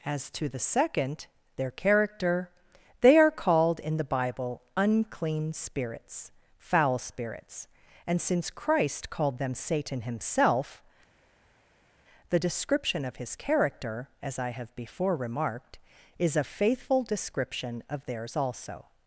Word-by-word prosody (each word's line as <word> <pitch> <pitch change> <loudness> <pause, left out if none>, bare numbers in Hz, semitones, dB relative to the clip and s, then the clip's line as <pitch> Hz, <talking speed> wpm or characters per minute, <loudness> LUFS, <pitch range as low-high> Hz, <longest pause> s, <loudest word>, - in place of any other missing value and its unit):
As 145 -2 -4
to 150 - -3
the 130 - -8
second, 155 - 0 0.3
their 130 -1 -3
character, 195 -1 +2 0.5
they 260 +5 +11
are 310 -1 +9
called 165 - +3
in 155 +1 -3
the 155 - 0
Bible 125 -2 -3
'unclean 185 -7 +1
spirits,' 130 -6 -7 0.3
foul 150 -8 +3
spirits; 120 -2 -9 0.4
and 175 0 +1
since 175 -1 0
Christ 310 - 0
called 140 -5 -1
them 135 -1 -3
Satan 145 -1 -3
himself, 115 -2 +1 1.5
the 175 - +3
description 180 - 0
of 125 -3 -6
his 120 0 -7
character, 135 - -1
as 135 -2 -5
I 125 -1 -2
have 120 0 -10
before 175 +10 -2
remarked, 120 -4 -5 0.4
is 170 -3 +1
a 150 - +4
faithful 255 - +1
description 130 - -4
of 145 0 -7
theirs 115 0 -7
also. 130 -5 -4
150 Hz, 125 wpm, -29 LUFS, 125-185 Hz, 1.5 s, they